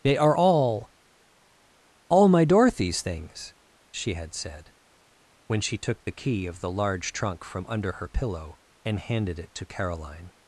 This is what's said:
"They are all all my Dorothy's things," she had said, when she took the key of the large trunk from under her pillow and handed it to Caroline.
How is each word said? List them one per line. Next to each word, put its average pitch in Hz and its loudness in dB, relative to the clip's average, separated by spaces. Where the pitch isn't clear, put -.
"They 139 4
are 151 4
all 135 2
all 190 6
my 170 8
Dorothy's 180 4
things," - -10
she - -6
had 82 -12
said, - -14
when 107 0
she - -4
took - -4
the - -6
key 101 -4
of 87 -10
the 90 -4
large 95 -2
trunk 95 -6
from 92 -10
under 104 -4
her - -10
pillow 82 -6
and 107 -2
handed 98 -4
it 82 -16
to 98 -10
Caroline. 85 -8